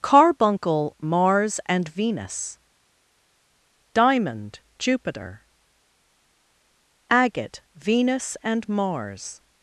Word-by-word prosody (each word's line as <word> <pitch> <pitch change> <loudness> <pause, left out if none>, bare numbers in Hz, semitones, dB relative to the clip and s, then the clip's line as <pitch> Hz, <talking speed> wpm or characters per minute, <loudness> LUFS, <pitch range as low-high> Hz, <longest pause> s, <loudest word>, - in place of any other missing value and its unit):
Carbuncle 210 - +4
Mars 190 +6 +2
and 180 -1 0
Venus. 210 +8 -5 1.4
Diamond 215 - +1 0.2
Jupiter. 255 0 -3 1.7
Agate 245 -1 +2
Venus 245 - 0
and 225 0 -3
Mars. 175 - -5
205 Hz, 60 wpm, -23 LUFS, 170-240 Hz, 1.7 s, Carbuncle